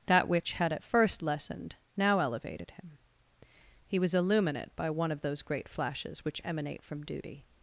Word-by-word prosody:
That 180 -1 +7
which 170 -1 +1
had 170 -2 +1
at 155 - -3
first 225 -6 +5
lessened 150 -2 -3 0.2
now 200 0 +5
elevated 110 - -3
him. 175 -5 -19 0.9
He 190 - 0
was 185 0 +2
illuminate 185 -2 +2
by 160 - -1
one 165 +1 0
of 150 -1 -4
those 145 -1 -1
great - - -4
flashes - - -4
which 155 - -4
emanate 155 -4 -5
from 150 -1 -9
duty. - - -9
165 Hz, 175 wpm, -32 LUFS, 150-185 Hz, 0.9 s, That